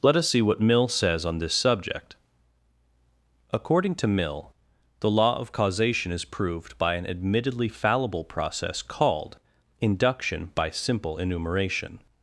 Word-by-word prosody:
Let 145 +3 +7
us 170 -1 +4
see 125 -9 +4
what 110 0 +2
Mill 120 +3 +6
says 85 -8 +1
on 85 -1 -2
this 80 -1 -2
subject. - - +1 1.3
According 180 +2 +1
to - - -1
Mill, 90 -8 -2 0.5
the 105 - +2
law 110 +3 +4
of 120 - -9
causation 105 -2 +1
is 85 0 -4
proved 85 -2 -6
by 85 +1 +2
an 85 +1 -5
admittedly 115 +7 -1
fallible 115 -6 0
process - - -4
called" - - -1 0.4
induction 115 +4 0
by - - 0
simple 95 -11 -3
enumeration." 90 +1 -2
105 Hz, 135 wpm, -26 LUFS, 85-120 Hz, 1.3 s, Let